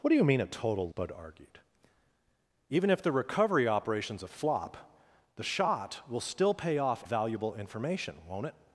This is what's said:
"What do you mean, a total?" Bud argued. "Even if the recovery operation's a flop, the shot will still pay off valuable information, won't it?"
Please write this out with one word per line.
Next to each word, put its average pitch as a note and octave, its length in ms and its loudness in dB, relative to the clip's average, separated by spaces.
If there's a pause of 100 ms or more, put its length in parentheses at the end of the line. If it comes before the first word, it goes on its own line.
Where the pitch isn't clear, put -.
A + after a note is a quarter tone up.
"What D4 80 2
do D#4+ 60 8
you C4+ 80 8
mean, C3+ 180 6
a F#2 60 0
total?" G2 480 -2
Bud F2 160 -4
argued. D#2 480 -18 (1080)
"Even F3+ 220 2
if F3+ 120 4
the E3 100 2
recovery D3 540 2
operation's G#2+ 560 0
a F#2 40 -12
flop, B2 500 -4 (580)
the - 80 -12
shot - 680 -2
will A#2+ 120 -4
still G3 340 0
pay D#3+ 240 -2
off C3 280 -2
valuable A2 520 -2
information, A2 640 -6 (100)
won't G2 200 -6
it?" D3+ 80 -10 (200)